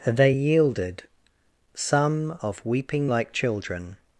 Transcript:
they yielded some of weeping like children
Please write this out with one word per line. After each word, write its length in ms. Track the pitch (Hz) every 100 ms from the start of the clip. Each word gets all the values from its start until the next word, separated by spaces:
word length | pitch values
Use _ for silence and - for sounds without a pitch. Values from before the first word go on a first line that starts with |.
they 260 | - 117 139
yielded 720 | 135 147 160 151 107 90 90 - _ _ _ _ _ _
some 640 | - - 147 147 151 156 170
of 220 | 107 98
weeping 440 | - 127 131 147 143
like 260 | 117 113
children 640 | - 127 104 - 90 90 95 _